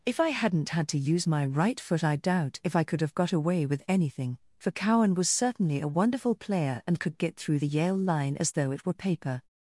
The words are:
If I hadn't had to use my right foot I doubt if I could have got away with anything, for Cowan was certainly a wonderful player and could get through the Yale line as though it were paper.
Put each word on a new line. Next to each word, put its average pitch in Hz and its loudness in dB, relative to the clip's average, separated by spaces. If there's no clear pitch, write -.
If 247 -2
I 330 2
hadn't 202 0
had 160 0
to 156 -2
use 160 0
my 147 2
right 160 0
foot 165 -2
I 151 2
doubt 170 -2
if 175 -4
I 165 4
could 160 -2
have 151 -2
got 175 0
away 165 0
with 143 -2
anything, 135 -2
for - -2
Cowan 220 2
was 175 2
certainly 185 0
a 147 -4
wonderful 226 0
player 151 -2
and 175 2
could - -4
get 165 -2
through 151 0
the 147 0
Yale 160 0
line 151 0
as 160 -2
though 139 0
it 139 -8
were - -2
paper. 147 -2